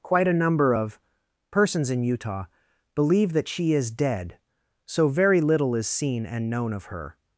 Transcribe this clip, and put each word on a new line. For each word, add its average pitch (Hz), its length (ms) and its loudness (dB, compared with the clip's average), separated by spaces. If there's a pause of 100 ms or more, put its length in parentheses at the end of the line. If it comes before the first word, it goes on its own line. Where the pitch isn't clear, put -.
Quite 180 260 0
a 180 60 2
number 165 400 2
of, 110 280 -2 (520)
persons 175 400 0
in 123 120 -2
Utah 113 420 -4 (500)
believe 170 380 2
that 156 160 -2
she 165 240 -2
is 127 180 0
dead, 113 480 -4 (460)
so 160 240 0
very 180 320 4
little 147 340 2
is 113 120 -2
seen 123 380 -4
and 113 240 -4
known 117 240 -4
of 98 120 -8
her. 78 340 -12 (180)